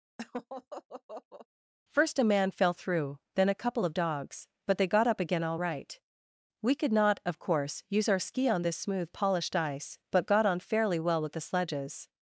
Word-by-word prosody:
First 300 -1 +2
a - - +5
man 200 -3 +3
fell 180 -2 +2
through, 155 -6 -3 0.2
then 190 +1 +4
a 200 - +1
couple 240 -1 -2
of 165 -3 -1
dogs; 160 -5 -3 0.2
but 195 -1 +2
they 195 - +4
got 215 +5 +4
up 220 -4 +1
again 175 -1 0
all 165 0 -2
right. 175 - -5 0.6
We 245 +5 +3
could 295 -4 -1
not, 210 -1 +4
of 175 -2 -3
course, 150 -6 -2
use 210 +2 +1
our 195 -2 +4
ski 255 +7 -1
on 210 -7 +1
this 170 -1 -1
smooth 185 -4 -4
polished 195 -4 0
ice, 145 -3 -3
but 185 -2 +3
got 210 +1 +4
on 180 -3 +2
fairly 215 -4 0
well 165 -1 +1
with 155 -1 -5
the 165 - -5
sledges. 155 -5 -4
185 Hz, 185 wpm, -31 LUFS, 165-210 Hz, 0.6 s, a